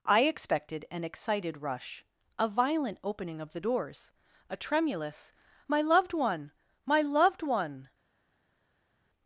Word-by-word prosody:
I 205 +2 +7
expected 155 - 0
an 175 -1 -7
excited 165 -3 -3
rush, 130 -5 -7 0.4
a 225 - +4
violent 250 0 +1
opening 195 -5 -6
of 155 0 -10
the 170 - -7
doors, 240 +4 -3 0.4
a - - -6
tremulous: 235 - -2 0.4
"My 295 +1 +3
loved 350 +3 +5
one! 185 - -1 0.3
My 305 +2 +5
loved 315 +6 +4
one!" 160 - -2
210 Hz, 125 wpm, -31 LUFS, -, 0.4 s, I